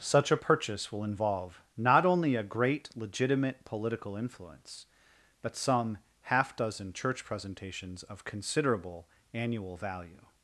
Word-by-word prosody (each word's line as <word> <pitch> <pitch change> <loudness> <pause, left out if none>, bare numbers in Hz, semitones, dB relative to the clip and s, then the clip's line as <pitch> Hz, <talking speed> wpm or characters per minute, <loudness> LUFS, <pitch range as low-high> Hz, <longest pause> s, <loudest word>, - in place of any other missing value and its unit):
Such 145 +1 +5
a 155 - +7
purchase 150 -10 +1
will 105 -1 -6
involve 100 -4 -2
not 125 +9 +7
only 175 -7 +5
a 115 - +1
great 125 +8 0
legitimate 130 +5 0
political 110 -2 -4
influence, 100 -8 -10 0.6
but - - -6
some 120 -5 +2 0.2
half 125 +1 +2
dozen 105 -5 -4
church 130 +4 -2
presentations 95 -3 -8
of 95 +2 -15
considerable 100 - -1 0.3
annual 115 -6 -4
value. 90 -4 -9
110 Hz, 125 wpm, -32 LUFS, 95-125 Hz, 0.6 s, a